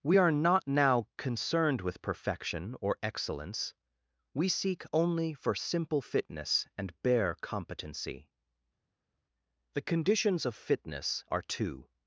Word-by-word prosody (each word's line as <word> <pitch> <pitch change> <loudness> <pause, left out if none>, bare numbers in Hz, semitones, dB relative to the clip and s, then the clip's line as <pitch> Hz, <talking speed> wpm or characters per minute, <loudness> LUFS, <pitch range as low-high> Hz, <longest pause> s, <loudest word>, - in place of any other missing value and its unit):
We 170 +7 +7
are 180 -4 +8
not 170 +5 +5
now 135 -5 +4
concerned 140 - +1
with 90 -1 -4
perfection - - -4
or - - 0
excellence; - - -3 0.6
we 165 +7 +1
seek 185 0 0
only 165 0 +2
for 140 - -1
simple 160 -4 0
fitness 135 - 0
and 95 -4 -5
bare 115 -9 +3
competency. 75 -1 -7 1.4
The - - -1
conditions 185 +2 +2
of 125 -3 -1
fitness - - -2
are - - +1
two. 65 -1 -4
150 Hz, 120 wpm, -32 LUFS, 120-170 Hz, 1.4 s, are